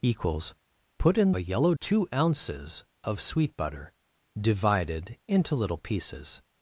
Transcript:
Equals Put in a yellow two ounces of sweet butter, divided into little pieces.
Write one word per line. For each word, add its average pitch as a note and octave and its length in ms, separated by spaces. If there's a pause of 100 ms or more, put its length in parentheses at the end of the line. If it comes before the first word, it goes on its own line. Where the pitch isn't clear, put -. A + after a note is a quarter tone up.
Equals F2 520 (420)
Put F#3 180
in G3 200
a F#2 80
yellow A#2+ 360
two G#3+ 320
ounces B2+ 720 (180)
of G#2+ 200
sweet - 340
butter, D2 380 (480)
divided G2 760 (100)
into F#3+ 280
little F2+ 220
pieces. - 640 (200)